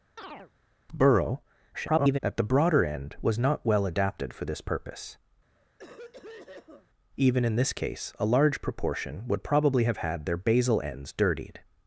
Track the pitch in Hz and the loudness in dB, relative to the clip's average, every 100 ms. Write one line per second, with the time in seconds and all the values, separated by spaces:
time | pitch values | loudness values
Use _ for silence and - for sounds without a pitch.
0 | _ - 381 294 175 _ _ _ - 160 | _ -18 -16 -16 -18 _ _ _ -16 4
1 | 139 110 73 131 _ _ _ - - 156 | 6 6 4 -4 _ _ _ -12 0 2
2 | 143 139 104 - 107 131 170 151 80 71 | 4 2 -2 -2 2 2 4 4 2 -2
3 | 69 - - 107 131 151 113 104 98 87 | -8 -2 -2 2 0 0 2 2 2 0
4 | 98 - 67 - 78 78 - 78 - - | -2 -2 -8 -6 -6 -6 -4 -4 -4 -12
5 | - - _ _ _ _ _ _ - - | -16 -18 _ _ _ _ _ _ -20 -18
6 | 480 - 415 440 - 190 - 247 _ _ | -18 -16 -16 -16 -16 -18 -18 -20 _ _
7 | _ - 131 123 120 113 131 - 67 - | _ 0 2 2 0 0 -2 -2 -6 -6
8 | - - 110 123 147 143 - - 82 71 | -12 -4 0 4 4 2 -6 -2 -2 -2
9 | 73 76 120 101 - 147 147 127 117 110 | -6 -8 -4 -4 0 2 4 2 2 0
10 | 82 82 78 85 113 120 123 104 73 65 | -2 -4 -4 -2 2 2 4 0 -2 -8
11 | 69 - 98 73 60 - - _ | -10 0 2 2 -6 -14 -20 _